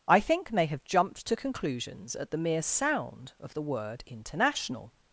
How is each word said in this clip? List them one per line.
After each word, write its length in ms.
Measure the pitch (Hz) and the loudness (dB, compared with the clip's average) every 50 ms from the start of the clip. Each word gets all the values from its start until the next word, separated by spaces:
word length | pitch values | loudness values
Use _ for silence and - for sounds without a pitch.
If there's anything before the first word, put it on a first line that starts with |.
| _ | _
I 120 | - 175 208 | 8 6 6
think 320 | - - 320 349 339 - | 8 4 2 2 2 0
may 140 | 226 196 165 | 2 2 2
have 180 | 147 156 131 _ | 2 0 -6 _
jumped 420 | - - 180 185 190 - - - | 4 4 4 4 4 -2 -12 -2
to 80 | - 233 | -2 -2
conclusions 800 | - - 269 - - - 151 127 120 - - - - - 117 - | -2 -2 -6 -4 -2 -2 -2 -2 -4 -6 -8 -10 -12 -10 -10 -8
at 160 | - 143 - | -8 -4 -4
the 60 | - | -2
mere 240 | 160 165 170 160 160 | -2 0 0 0 0
sound 720 | 160 - - - 269 302 302 220 127 120 - - 127 131 - _ | 0 0 0 2 2 2 0 0 -2 -6 -10 -14 -16 -18 -16 _
of 120 | - - - | -16 -8 -6
the 80 | 151 | -6
word 420 | 151 147 139 113 107 107 113 - - | -2 -2 -2 -2 -4 -6 -8 -10 -12
"international." 840 | - 127 110 110 - - 160 240 285 285 - - - 131 107 104 113 _ _ _ _ | -14 -14 -14 -12 -8 0 2 2 2 2 -2 -6 -6 -8 -8 -10 -16 _ _ _ _